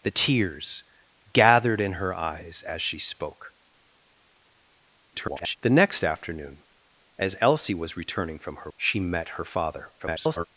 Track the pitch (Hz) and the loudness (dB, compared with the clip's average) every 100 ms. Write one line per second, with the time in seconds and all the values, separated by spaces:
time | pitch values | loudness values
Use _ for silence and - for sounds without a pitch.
0 | 107 - - 127 95 73 - - - _ | 0 2 2 4 2 -2 -6 -6 -8 _
1 | _ _ _ - 113 120 117 107 101 92 | _ _ _ 8 8 8 6 0 0 0
2 | 92 90 82 76 85 80 - 80 - 78 | -4 -2 -4 -6 -10 -10 -8 -6 -6 -4
3 | - - 76 - - _ _ _ _ _ | -6 -6 -8 -8 -20 _ _ _ _ _
4 | _ _ _ _ _ _ _ _ _ _ | _ _ _ _ _ _ _ _ _ _
5 | _ - - 69 - - 117 139 196 - | _ -10 -8 -6 -8 -2 2 4 4 2
6 | 85 78 - 80 69 69 _ _ _ _ | -2 -2 -8 -10 -12 -16 _ _ _ _
7 | _ - 95 - 120 151 - 90 82 - | _ -4 -4 2 2 4 0 -2 -4 -6
8 | 82 - 85 78 - 73 - - - 104 | -6 -4 -6 -6 -10 -12 -16 -4 -2 0
9 | 90 87 82 - 82 95 80 - - _ | 0 -2 -4 -8 -4 -2 -2 -4 -16 _
10 | 170 160 160 165 170 | -4 0 -2 -2 -6